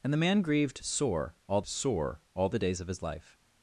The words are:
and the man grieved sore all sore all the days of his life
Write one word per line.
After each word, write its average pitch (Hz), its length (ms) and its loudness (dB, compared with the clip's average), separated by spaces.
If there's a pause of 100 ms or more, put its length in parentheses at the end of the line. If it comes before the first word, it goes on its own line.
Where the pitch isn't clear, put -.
and 139 80 0
the 151 60 2
man 180 240 4
grieved 147 420 0
sore 85 520 -2 (120)
all 101 180 2
sore 82 560 -2 (120)
all 95 140 2
the 92 100 -2
days 92 220 0
of 87 80 -8
his 92 140 -6
life 76 340 -8 (260)